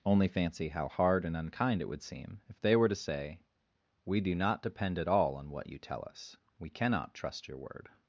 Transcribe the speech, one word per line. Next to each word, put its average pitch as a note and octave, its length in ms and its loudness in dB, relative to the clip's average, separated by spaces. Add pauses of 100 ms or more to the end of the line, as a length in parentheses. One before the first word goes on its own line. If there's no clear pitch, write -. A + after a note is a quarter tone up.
Only G2 240 6
fancy F2 420 -2
how D#2 180 -4
hard F2+ 380 4
and E2 120 -2
unkind F2 440 0
it B1+ 60 -4
would - 140 -8
seem - 480 -14
if G#2+ 100 -18
they A2 160 6
were A#2 140 6
to G2+ 60 2
say," D2 460 -6 (640)
We G2 160 2
do F#2 140 0
not F#2+ 300 0
depend F#2+ 340 -2
at E2 100 0
all E2+ 280 4
on C#2+ 160 -10
what C#2+ 160 -8
you - 100 -10
tell - 320 -8
us, - 280 -18 (200)
we - 120 -10
cannot A#2+ 440 -2
trust - 340 -8
your C2 100 -12
word." - 320 -14 (180)